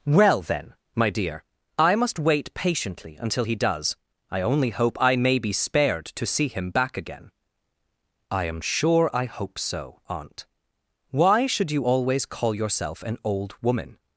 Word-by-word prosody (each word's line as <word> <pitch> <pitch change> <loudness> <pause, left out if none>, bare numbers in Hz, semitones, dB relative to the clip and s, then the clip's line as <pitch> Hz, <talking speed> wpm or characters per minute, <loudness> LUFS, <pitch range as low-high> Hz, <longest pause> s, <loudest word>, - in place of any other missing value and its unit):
"Well, 185 - +6
then, 85 - -5 0.2
my - - +3
dear, - - -4 0.3
I 165 +5 +6
must 240 -4 0
wait 150 -2 +1
patiently 95 - -3
until 115 +4 -1
he 115 0 -1
does. 75 -7 0 0.4
I 95 - -2
only 130 +5 +2
hope 120 +1 0
I 130 0 +5
may 130 +1 +3
be 110 -4 -3
spared 140 - +2
to - - -3
see 150 - +2
him 90 -7 -6
back 130 +6 0
again." - - -10 1.0
"I 95 -2 0
am 80 0 -6
sure 165 - +3
I 125 +1 0
hope 100 -5 -9
so, - - -5
Aunt. - - -9 0.7
Why 195 - +5
should 200 - 0
you 145 -2 0
always 130 +1 +1
call 115 -2 -2
yourself 110 0 -2
an 115 +1 -5
old 100 -1 -3
woman? 120 0 -2
125 Hz, 165 wpm, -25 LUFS, 105-150 Hz, 1.0 s, Well